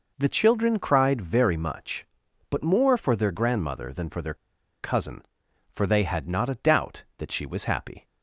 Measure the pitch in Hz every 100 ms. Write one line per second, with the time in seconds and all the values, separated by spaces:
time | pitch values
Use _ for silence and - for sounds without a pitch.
0 | _ - 139 - 220 226 233 226 - 139
1 | 135 135 85 117 113 80 80 - - -
2 | - _ _ _ _ - 160 190 269 254
3 | - 110 104 85 117 120 78 64 62 69
4 | 82 87 78 76 _ _ _ _ - 120
5 | 92 58 _ _ _ _ _ - 95 107
6 | 90 90 71 90 123 123 151 151 - -
7 | - _ 73 - 67 92 - 69 - -
8 | _ _